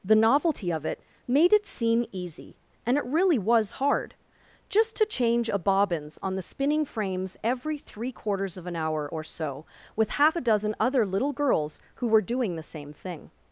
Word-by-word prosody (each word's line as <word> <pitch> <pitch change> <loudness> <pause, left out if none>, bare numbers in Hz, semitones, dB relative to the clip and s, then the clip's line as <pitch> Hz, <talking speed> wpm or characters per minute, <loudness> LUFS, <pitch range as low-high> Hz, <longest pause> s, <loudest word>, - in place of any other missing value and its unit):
The 215 +3 +5
novelty 225 - +3
of 160 -2 -3
it - - -4 0.2
made 300 +10 +5
it 420 0 +4
seem 230 0 +2
easy, 180 -4 -7 0.3
and 245 +4 +3
it 290 - -1
really 325 +5 +3
was 220 0 +2
hard, 280 +1 -1 0.5
just 445 +2 +2
to 430 - +4
change 235 - +1
a 200 - 0
bobbins 175 -5 0
on 190 -1 -2
the 190 - -2
spinning 290 - 0
frames 190 -6 -2
every 260 +6 -1
three 245 0 -7
quarters 195 -4 -3
of 180 -1 -10
an 175 -1 -4
hour 155 -2 -2
or 160 -1 -5
so, 155 -2 -5 0.3
with 220 -1 +2
half 310 +4 +3
a 340 - -1
dozen 215 -3 +1
other 255 -3 +3
little 205 +10 -1
girls 200 - 0 0.2
who 245 - -2
were 220 -1 +5
doing 235 -6 -1
the 160 - -6
same 150 -2 -7
thing. 175 +1 -10
220 Hz, 190 wpm, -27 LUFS, 180-265 Hz, 0.5 s, The